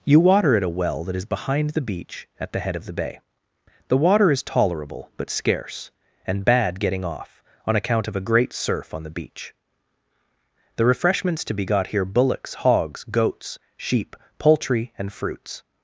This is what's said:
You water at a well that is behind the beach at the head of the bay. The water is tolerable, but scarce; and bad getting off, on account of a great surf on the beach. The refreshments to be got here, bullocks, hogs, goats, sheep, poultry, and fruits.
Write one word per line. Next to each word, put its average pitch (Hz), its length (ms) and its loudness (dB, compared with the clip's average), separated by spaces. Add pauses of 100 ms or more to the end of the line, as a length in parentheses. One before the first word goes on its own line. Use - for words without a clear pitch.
You 143 160 8
water 180 360 6
at 98 80 2
a 90 60 0
well 85 340 -2
that 90 120 -4
is 92 100 -4
behind 147 460 -2
the 156 100 -2
beach 98 460 -8 (120)
at - 140 -8
the 101 60 -2
head 87 160 -2
of 85 100 -8
the 90 80 -8
bay. 82 260 -6 (680)
The 131 100 4
water 185 340 4
is 135 100 0
tolerable, 80 760 -2
but - 120 -6
scarce; - 640 -4 (340)
and 98 200 -2
bad 104 340 2
getting 92 260 -2
off, - 380 -8 (220)
on 110 100 2
account 110 320 0
of 101 80 -6
a 98 60 0
great 113 300 0
surf - 420 -4
on 82 100 -8
the 78 60 -10
beach. - 440 -10 (1200)
The 113 80 4
refreshments 170 600 0
to - 80 -4
be 98 120 -2
got 98 240 0
here, 98 180 -2
bullocks, 117 480 -2
hogs, 90 500 0
goats, - 540 -2 (180)
sheep, - 400 -4 (220)
poultry, 131 600 2
and 98 140 -6
fruits. - 520 -8 (200)